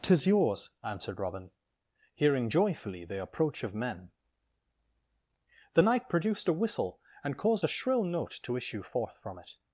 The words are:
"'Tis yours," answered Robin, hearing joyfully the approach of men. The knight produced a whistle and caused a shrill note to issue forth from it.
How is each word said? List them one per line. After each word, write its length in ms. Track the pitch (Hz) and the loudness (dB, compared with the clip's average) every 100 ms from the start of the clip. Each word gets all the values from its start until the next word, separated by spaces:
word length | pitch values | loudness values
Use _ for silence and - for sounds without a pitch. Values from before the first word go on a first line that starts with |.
"'Tis 240 | - 175 | 4 4
yours," 460 | 180 208 139 98 - _ | 6 4 4 0 -6 _
answered 360 | 110 101 - 98 | -8 -6 -6 -4
Robin, 320 | 92 95 92 _ _ _ _ _ _ | -4 -4 -12 _ _ _ _ _ _
hearing 340 | _ 147 139 117 | _ 2 2 2
joyfully 560 | 139 208 - 104 92 | 2 2 0 -6 -8
the 180 | 85 98 | -6 -6
approach 420 | 92 - 156 - | -6 -2 -2 0
of 100 | 107 | -6
men. 380 | 104 123 90 90 _ _ _ _ _ _ _ _ _ _ _ _ _ _ - _ | -4 -4 -6 -14 _ _ _ _ _ _ _ _ _ _ _ _ _ _ -20 _
The 80 | - | 4
knight 280 | 202 247 - | 6 4 2
produced 400 | 175 190 208 - | 0 2 0 0
a 60 | |
whistle 460 | 160 220 - 95 - _ - | 0 0 0 -4 -6 _ -8
and 140 | 143 139 | -6 -2
caused 280 | 220 220 | 0 2
a 100 | 156 | 0
shrill 300 | - - 254 | 0 0 0
note 360 | 180 170 113 - | 0 -2 -4 -8
to 140 | - 123 | -4 -4
issue 260 | - 107 | -4 -8
forth 340 | - 123 107 - | -4 -4 -4 -8
from 220 | 104 90 | -10 -10
it. 160 | 87 - _ | -14 -20 _